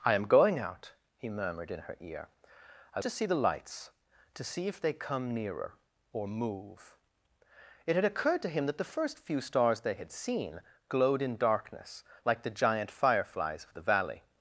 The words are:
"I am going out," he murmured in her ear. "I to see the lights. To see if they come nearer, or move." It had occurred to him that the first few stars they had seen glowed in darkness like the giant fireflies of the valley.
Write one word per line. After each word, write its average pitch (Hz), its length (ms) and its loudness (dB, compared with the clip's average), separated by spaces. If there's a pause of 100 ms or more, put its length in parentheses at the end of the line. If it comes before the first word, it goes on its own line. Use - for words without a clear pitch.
"I 113 120 4
am 101 100 0
going 147 320 8
out," 92 360 -8 (220)
he 120 140 -8
murmured 87 400 -4
in 85 120 -6
her - 180 -10
ear. 78 300 -12 (680)
"I 101 80 -2
to 240 100 -2
see - 160 -4
the 170 140 2
lights. - 500 -2 (420)
To - 100 -10
see 180 240 -6
if 196 140 -6
they 160 100 0
come 127 440 -4
nearer, 101 400 -6 (360)
or 104 160 -4
move." 101 720 -6 (880)
It 165 100 2
had 185 80 4
occurred 277 380 0
to 165 140 -6
him 143 100 2
that 143 140 -2
the 185 140 -6
first 311 260 -4
few 147 200 -4
stars 120 420 2
they 110 120 -2
had 85 180 -10
seen 104 500 -6 (280)
glowed 131 320 2
in 123 160 -2
darkness - 680 -2 (220)
like 117 160 2
the 110 160 -6
giant 110 320 2
fireflies 92 760 0
of - 100 -20
the 85 120 -6
valley. 95 360 0 (180)